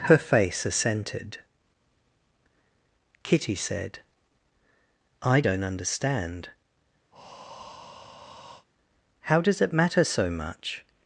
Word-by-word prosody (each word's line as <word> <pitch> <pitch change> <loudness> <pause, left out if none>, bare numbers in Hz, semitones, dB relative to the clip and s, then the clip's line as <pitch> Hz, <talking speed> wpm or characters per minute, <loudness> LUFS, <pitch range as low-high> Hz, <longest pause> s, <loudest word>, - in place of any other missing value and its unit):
Her 160 -3 +9
face 100 - +1
assented. 105 -2 -2 1.8
Kitty - - +1
said: - - -6 1.2
"I 130 +3 +4
don't 95 -7 +1
understand. 90 -1 -4 2.7
How 155 +1 +3
does 195 +2 +1
it 165 - +1
matter 170 +2 +4
so 90 - 0
much?" 80 -3 -8
115 Hz, 75 wpm, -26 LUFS, -, 2.7 s, Her